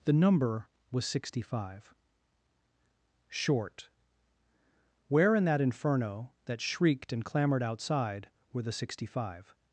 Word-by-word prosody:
The 150 - +5
number 150 - +5 0.3
was 125 -2 0
sixty 135 -2 -3
five 105 -3 -8 1.3
short. - - -2 1.2
Where 175 +10 +7
in 210 - +4
that 155 -4 +3
inferno, 125 -4 0
that 120 -2 -6
shrieked 155 -3 +2
and 115 -3 -4
clamored 140 +5 +2
outside, 115 - -2 0.2
were 125 -2 -3
the 115 - -4
sixty 120 +1 -6
five? 100 -6 -7
125 Hz, 115 wpm, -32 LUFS, 110-145 Hz, 1.3 s, Where